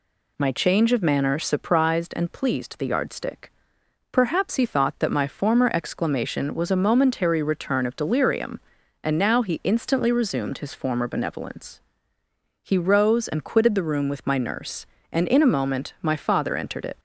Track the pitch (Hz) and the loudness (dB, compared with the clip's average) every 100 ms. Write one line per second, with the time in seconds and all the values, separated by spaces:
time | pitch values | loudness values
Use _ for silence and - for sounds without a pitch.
0 | _ _ _ - 139 131 180 196 226 240 | _ _ _ -2 -2 2 2 4 2 2
1 | 170 143 135 147 - 143 - 165 160 165 | 2 2 2 0 -2 -4 2 2 4 0
2 | 170 - 175 - 262 139 - - 135 82 | -2 -4 -4 -2 -2 -2 -6 -8 -2 -2
3 | 73 - - - - _ _ _ _ _ | -2 -6 -8 -10 -20 _ _ _ _ _
4 | _ - 247 339 403 - 247 143 139 - | _ 0 2 0 -2 -2 0 0 -2 0
5 | 151 151 139 - 202 240 247 165 - - | -2 0 -2 -2 0 2 2 0 -4 -4
6 | 160 135 - - 143 160 175 185 196 247 | -2 0 -2 -4 -4 -4 -2 0 2 4
7 | 269 - 175 165 151 156 - 131 127 - | 2 0 0 0 0 -4 -2 -2 -2 -4
8 | 151 254 220 - - - _ _ _ _ | -2 0 0 -2 -6 -12 _ _ _ _
9 | 151 156 208 240 208 165 - 226 - 254 | -2 0 2 2 0 -2 0 -2 0 0
10 | 233 240 226 127 104 92 139 - 131 123 | 2 0 0 -2 -4 -6 -10 -6 -4 -2
11 | 120 117 90 - 78 - - - _ _ | -2 -2 -4 -6 -10 -12 -18 -20 _ _
12 | _ _ _ _ _ _ - 185 170 202 | _ _ _ _ _ _ -2 0 4 4
13 | 214 233 - 156 - 226 226 202 165 147 | 4 2 0 -6 2 4 4 2 0 0
14 | 139 143 - 135 117 60 - - - _ | 0 -2 0 0 0 -6 -10 -12 -16 _
15 | _ 165 180 277 294 147 135 131 - - | _ -2 2 4 4 4 0 -2 -6 -4
16 | 156 156 - 185 139 73 87 - - - | -2 0 0 0 0 -4 -4 -6 -8 -8